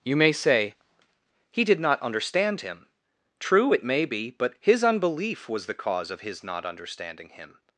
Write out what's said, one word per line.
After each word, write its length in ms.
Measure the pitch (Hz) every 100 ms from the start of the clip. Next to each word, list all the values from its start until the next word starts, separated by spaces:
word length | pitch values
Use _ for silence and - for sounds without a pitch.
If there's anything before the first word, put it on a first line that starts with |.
You 120 | 123
may 160 | 147 156
say, 440 | 151 160 123 104 _ _ _ _ _ _ _ _
'He 120 | -
did 160 | 220 170
not 220 | 160 139
understand 600 | 123 110 - 175 208 202
him.' 280 | 95 85 _ _ _ _ _ _
True, 320 | - 190 262
it 120 | -
may 200 | 120 135
be, 260 | 160 107 113
but 240 | _ 123 _
his 240 | - 240
unbelief 640 | 233 220 175 151 214 202 -
was 180 | 110
the 80 | 98
cause 380 | - 107 90 85
of 100 | 92
his 220 | 107 92
not 220 | 98 87
understanding 640 | 87 85 87 - 85 82 82
him. 300 | - 78 _ _